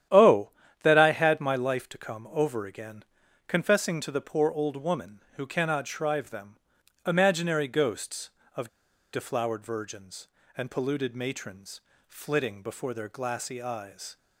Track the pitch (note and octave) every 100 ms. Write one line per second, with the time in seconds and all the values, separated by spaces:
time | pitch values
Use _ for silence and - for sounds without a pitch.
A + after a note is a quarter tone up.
0 | _ F#3+ A3 G#2 G2+ _ _ _ D#3 D3+
1 | D#3 C#3+ D#3 D#3 C#3 C3 C3 C3 - -
2 | - A2 A#2 D#3 D3+ A#2+ G2 F#2+ A2 G#2+
3 | _ _ _ _ - F3 - G3+ - D#3+
4 | C#3+ C#3 - D#3 D3+ D#3+ D3+ C3+ D3+ E3
5 | F#2 G#2 _ - C3+ - D#3+ D3+ B2+ -
6 | D#3 D3+ B2 A2 G2+ G#2+ _ _ _ _
7 | - F3 G3 E3 E3+ D#3 C#3 D3+ C3+ F#2
8 | - - - _ _ - A#2+ _ _ _
9 | _ C3+ - B2+ A#2 A2 G#2+ A2+ G#2+ G#2+
10 | F#2+ - - _ _ - B2+ - C3 C#3+
11 | C3 A#2+ B2 C3 A2+ G2 G2 - _ _
12 | _ - - D3 B2+ G2+ G#2 - C3+ A2+
13 | G#2 - B2 A#2 - B2 B2 A2+ G2 F#2
14 | - - _ _